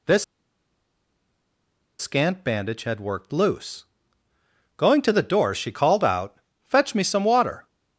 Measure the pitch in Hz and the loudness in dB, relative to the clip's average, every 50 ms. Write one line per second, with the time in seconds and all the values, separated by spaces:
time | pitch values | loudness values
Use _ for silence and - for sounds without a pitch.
0 | _ - 180 208 - _ _ _ _ _ _ _ _ _ _ _ _ _ _ _ | _ 2 0 0 0 _ _ _ _ _ _ _ _ _ _ _ _ _ _ _
1 | _ _ _ _ _ _ _ _ _ _ _ _ _ _ _ _ _ _ _ - | _ _ _ _ _ _ _ _ _ _ _ _ _ _ _ _ _ _ _ -12
2 | - - - 139 147 175 185 185 _ 127 110 104 98 110 113 - - 117 113 104 | -12 -4 0 0 0 0 -2 -4 _ -4 -4 -2 -4 -6 -8 -8 -6 -8 -8 -6
3 | 101 104 98 95 _ _ 143 160 202 190 - - - - - - _ _ _ _ | -6 -6 -6 -8 _ _ -2 0 0 0 0 -4 -10 -16 -16 -16 _ _ _ _
4 | _ _ _ _ _ _ _ _ _ _ _ _ _ _ _ - 147 202 277 302 | _ _ _ _ _ _ _ _ _ _ _ _ _ _ _ 0 2 4 4 4
5 | - - 117 - - - 170 208 143 101 98 - - 117 104 - 139 151 190 214 | 2 2 2 2 0 2 0 2 2 0 -2 -4 -8 -8 -2 0 2 2 4 2
6 | - 107 92 90 95 104 _ _ _ _ _ _ _ _ - 269 277 - - 208 | 2 0 0 -2 -6 -8 _ _ _ _ _ _ _ _ 2 2 2 2 -2 -2
7 | 185 - - 196 202 214 240 254 226 107 - - _ _ _ _ _ _ _ | -2 0 -2 0 2 2 2 2 2 0 -4 -10 _ _ _ _ _ _ _